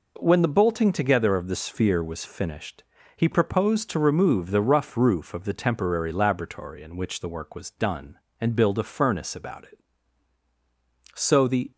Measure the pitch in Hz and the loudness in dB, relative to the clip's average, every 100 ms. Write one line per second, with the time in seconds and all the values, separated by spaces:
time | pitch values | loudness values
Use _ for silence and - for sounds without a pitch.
0 | _ - 165 175 165 160 226 226 214 - | _ -4 2 4 4 4 2 4 0 2
1 | 131 127 110 95 90 92 - - 110 87 | 2 4 4 2 0 -6 -6 0 2 2
2 | 82 80 - - 87 73 - _ _ _ | -2 -8 -12 -6 -6 -6 -14 _ _ _
3 | _ _ 165 - 165 185 202 220 - 160 | _ _ 0 0 0 0 0 0 -2 0
4 | 151 151 190 107 87 104 110 143 - 117 | 2 4 2 2 2 0 2 2 0 2
5 | 123 87 - 87 101 95 127 113 92 85 | 2 2 -4 -8 -6 -4 -4 -2 -2 -2
6 | 82 85 104 87 85 - 73 82 78 87 | -2 0 0 0 -8 -10 -14 -14 -12 -8
7 | 90 - 90 82 78 - - _ 104 78 | -8 -6 -8 -8 -10 -14 -14 _ -4 -4
8 | 69 - _ _ 117 113 107 101 104 - | -10 -20 _ _ -2 2 2 2 -6 -2
9 | 135 90 - - 87 - - - _ _ | 0 0 -6 -12 -14 -16 -20 -20 _ _
10 | _ _ _ _ _ _ _ _ _ _ | _ _ _ _ _ _ _ _ _ _
11 | - - - 143 131 127 - | -20 -8 2 2 4 0 -2